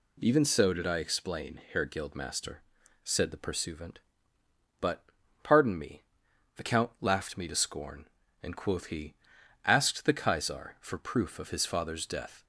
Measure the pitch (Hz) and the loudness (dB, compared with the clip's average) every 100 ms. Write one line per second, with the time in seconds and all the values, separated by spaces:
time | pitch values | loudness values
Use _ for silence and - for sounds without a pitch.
0 | _ - 110 143 147 - 95 87 87 85 | _ -2 2 4 4 4 4 4 0 -2
1 | 76 - 95 82 67 78 - 90 71 80 | -2 -4 -4 -6 -6 -12 -4 -2 -2 -4
2 | 73 73 67 - - - _ _ _ _ | -6 -8 -6 -6 -8 -14 _ _ _ _
3 | - - 80 78 - 80 - 80 85 - | -4 0 0 -2 -6 -4 -6 -8 -14 -14
4 | _ _ _ _ _ _ _ _ 92 82 | _ _ _ _ _ _ _ _ -2 -2
5 | _ _ _ _ - 151 131 85 69 69 | _ _ _ _ 6 8 8 0 -8 -14
6 | _ _ _ _ _ - - 117 117 _ | _ _ _ _ _ -12 0 2 2 _
7 | 107 95 - - 87 73 - - 67 69 | 0 0 -2 -8 -4 -2 -2 -4 -10 -14
8 | 69 _ _ _ - 87 - 87 - 80 | -20 _ _ _ -10 -4 -2 -2 -4 -8
9 | 76 _ _ - - _ - 127 - - | -8 _ _ -20 -20 _ 4 4 4 2
10 | - 143 - 82 - 71 - - - 113 | 0 2 2 0 -2 -8 -12 -16 -10 -10
11 | - 123 98 - - - - 87 80 82 | -2 0 0 -6 -8 -4 -2 -2 -2 -6
12 | - 85 - - | -4 -6 -6 -16